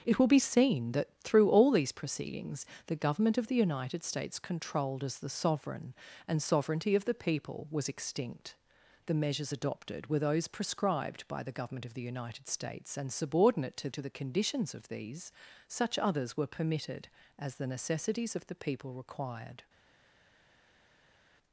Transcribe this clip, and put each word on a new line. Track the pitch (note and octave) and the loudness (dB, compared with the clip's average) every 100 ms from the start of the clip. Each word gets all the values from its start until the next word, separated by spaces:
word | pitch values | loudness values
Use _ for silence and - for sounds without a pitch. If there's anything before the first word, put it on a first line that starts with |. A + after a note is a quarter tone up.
It | - A3 | 2 4
will | B3+ | 8
be | C4+ | 8
seen | - - C4+ C#3+ A#2 | 6 4 6 4 0
that, | B2+ - _ | -2 -2 _
through | - A3 G#3 | 4 6 10
all | G3+ C4+ | 10 8
these | A3 C3+ | 6 2
proceedings, | - - - - - - D3 - - - | -4 -8 -6 -6 -6 -8 -8 -10 -16 -6
the | |
Government | D#3 D3 D3+ A3 A3 | 0 0 4 2 2
of | A3+ | 0
the | |
United | B3+ G3 C#3 B2+ - | 2 2 2 -4 -6
States | - C#3 D3 - | -4 -4 -6 -8
controlled | - E3+ - D#3 C#3 C3+ | -6 -6 -2 0 0 -2
as | C3 - | -6 -6
the | C3+ | -8
sovereign, | - E3+ D3+ - C3+ C3 - - - - | 0 2 2 -2 -8 -10 -14 -18 -16 -2
and | D#3 | -2
sovereignty | - D#3 C#3 D#3+ G#3 | 4 2 4 0 2
of | G3+ | 2
the | A3 | 2
people | - - D3+ - - C#3+ | -2 0 -2 -4 -10 -4
was | D3+ C3+ | -4 -4
extinct. | - - - B2 A#2 - - _ _ _ _ | -6 -8 -6 -6 -8 -16 -20 _ _ _ _
The | - | 0
measures | D#3 D3 C#3 C#3+ | 2 2 -2 -4
adopted | C#3 C#3+ - - D#2+ - | -2 -2 -4 -8 -10 -2
were | D3+ | 2
those | D3 D#3 E3 | 2 2 -2
prescribed | - G3+ - G3 D#3 - - - | -6 -6 0 0 0 -2 -8 -10
by | C#3+ | -8
the | A#2 | -6
Government | - B2 C3 | -6 -6 -6
of | A#2+ | -8
the | A#2+ | -8
United | A#2+ B2 A#2 - - | -6 -6 -8 -10 -8
States; | - A2+ A#2+ - - | -8 -6 -10 -8 -8
and, | C3+ | -6
subordinate | - D3 D#3+ A3 - C3 - | -4 0 6 6 6 -4 -6
to | C#3+ | -8
to | C3+ | -8
the | C3+ | -10
conditions | - C3+ C#3+ G#3+ C#4 F#3 | -8 -2 0 0 -2 -4
of | A#2+ - | -4 -8
these, | A2 A2 D3+ - - - - _ | -8 -8 -10 -14 -20 -20 -20 _
such | - A#3 - | -2 0 2
others | G#3 D3 B2 - | 0 0 -2 -2
were | C#3+ | -4
permitted | - D#3+ D#3 - C3+ - _ - - | -2 -2 -2 -4 -10 -12 _ -20 -10
as | C#3+ - | -10 -6
the | C3 | -6
necessities | B2+ - D#3+ - A3 A#3 F3+ | -6 -4 -2 -2 -4 -4 -6
of | - | -8
the | F3+ | -8
people | - C3 C3+ | -4 -4 -6
required. | B2+ B2 - C3+ A2+ A2+ A#2+ _ _ _ _ _ _ _ _ _ _ _ _ _ _ _ _ _ _ _ | -10 -12 -8 -8 -8 -12 -14 _ _ _ _ _ _ _ _ _ _ _ _ _ _ _ _ _ _ _